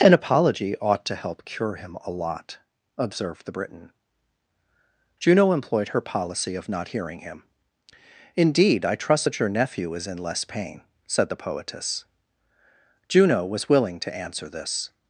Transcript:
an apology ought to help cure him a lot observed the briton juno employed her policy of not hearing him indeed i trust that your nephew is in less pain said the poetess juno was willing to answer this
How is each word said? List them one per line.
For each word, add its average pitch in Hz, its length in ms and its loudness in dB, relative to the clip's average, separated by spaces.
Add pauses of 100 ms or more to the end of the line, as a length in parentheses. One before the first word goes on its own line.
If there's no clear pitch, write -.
an 185 120 10
apology 131 600 2
ought 104 280 0
to - 100 -4
help - 300 -8
cure 107 300 -6
him 87 200 -14 (120)
a - 20 -6
lot 85 480 -6 (400)
observed 101 480 -6
the - 60 -8
briton 85 420 -10 (1300)
juno 190 320 6
employed 117 380 0
her 120 120 0
policy 90 540 -6
of 90 140 -8
not 87 200 -4
hearing 85 300 -8
him 82 240 -14 (920)
indeed 160 480 4
i 92 100 0
trust - 320 0
that - 160 -2
your 113 80 2
nephew 98 460 -2
is 87 120 -8
in 92 120 -8
less 85 260 -6
pain - 380 -10 (240)
said - 240 0
the 90 60 -4
poetess - 680 -8 (1040)
juno 156 380 4
was 101 240 -6
willing 110 300 4
to - 140 -8
answer 82 360 -10
this - 400 -8 (200)